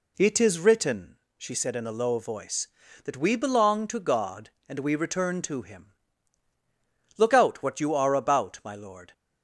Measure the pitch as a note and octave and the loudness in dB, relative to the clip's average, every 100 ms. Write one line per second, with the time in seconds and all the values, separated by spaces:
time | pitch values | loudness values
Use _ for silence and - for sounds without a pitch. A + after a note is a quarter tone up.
0 | _ - G3+ G#3+ A3+ E3+ F#3+ A3 D3 G#2+ | _ 0 2 4 2 4 4 4 2 -4
1 | F2 _ _ _ - B2 C3 A#2+ A2+ A2 | -8 _ _ _ -10 -6 -4 -4 -6 -2
2 | B2 A#2 G#2+ G#2+ - - - _ - - | -2 -2 -4 -10 -8 -8 -8 _ -20 -14
3 | - C3 E3+ A#3 C4+ B3 G#3 G#3+ A3 A#3 | -12 -2 -2 0 2 4 4 2 -4 -6
4 | E3 A#2+ G2 G2 G#2+ _ _ C#3 C#3+ D3 | 0 0 -2 -10 -18 _ _ -6 -2 -2
5 | D#3+ F3+ F3+ F3+ F3 C3+ G2 F#2+ E2+ _ | -2 -4 -4 -4 -6 -8 -10 -20 -20 _
6 | _ _ _ _ _ _ _ _ _ _ | _ _ _ _ _ _ _ _ _ _
7 | _ - A3+ C4 E3 - C#3 - D3+ D3+ | _ 0 4 6 4 0 -6 -4 -2 0
8 | C3+ C#3 A#2+ C#3 F#2+ - G#2+ G#2 G2+ F#2 | 2 2 2 0 0 -10 -14 -14 -16 -18
9 | F2+ _ _ _ | -20 _ _ _